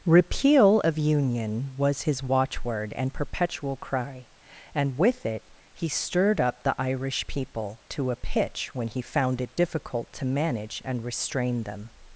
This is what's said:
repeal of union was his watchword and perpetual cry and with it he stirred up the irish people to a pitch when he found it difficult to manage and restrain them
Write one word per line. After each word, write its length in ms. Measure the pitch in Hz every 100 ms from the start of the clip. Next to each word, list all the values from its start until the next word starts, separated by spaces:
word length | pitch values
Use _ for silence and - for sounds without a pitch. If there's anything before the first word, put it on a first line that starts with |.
repeal 760 | - 170 - - 277 294 202 214
of 160 | 165 151
union 720 | 151 151 135 120 110 110 135 131
was 260 | 139 143
his 220 | - 135
watchword 680 | 131 131 131 - 123 110 107
and 180 | - 131
perpetual 640 | - 143 - 175 - 139 135
cry 520 | - 131 123 131 123 - - - -
and 240 | 151 143 127
with 280 | 196 - 117
it 180 | 110 - - -
he 140 | - 165
stirred 520 | - - 180 202 185
up 220 | 127 -
the 120 | 135 -
irish 480 | 131 131 131 - -
people 540 | 143 131 113 104 113 _
to 220 | - 131
a 60 | 120
pitch 580 | - 233 107 - -
when 140 | 131 113
he 140 | 127
found 380 | - 156 131 127
it 160 | 123
difficult 580 | - 175 151 - 120 -
to 100 | -
manage 580 | 131 139 160 117 107 -
and 180 | 123 127
restrain 600 | 117 - - 135 123 123
them 280 | 107 104 110 - -